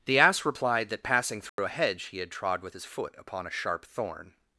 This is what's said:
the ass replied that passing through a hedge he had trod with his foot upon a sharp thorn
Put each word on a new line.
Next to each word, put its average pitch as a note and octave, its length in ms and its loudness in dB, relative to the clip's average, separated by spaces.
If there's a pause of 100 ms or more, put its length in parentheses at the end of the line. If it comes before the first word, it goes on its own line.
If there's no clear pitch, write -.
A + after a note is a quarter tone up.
the C3 140 4
ass F3+ 260 8
replied A#2+ 440 0
that A2 140 -6
passing A#2+ 380 2
through - 240 -4
a F#2 40 -2
hedge G#2+ 360 0
he - 120 -10
had F2+ 140 -6
trod F#2 300 -2
with F#2 140 -12
his F2+ 120 -12
foot - 320 -6
upon F#2 280 -8
a F2 60 -8
sharp - 340 -4
thorn F2 480 -6 (240)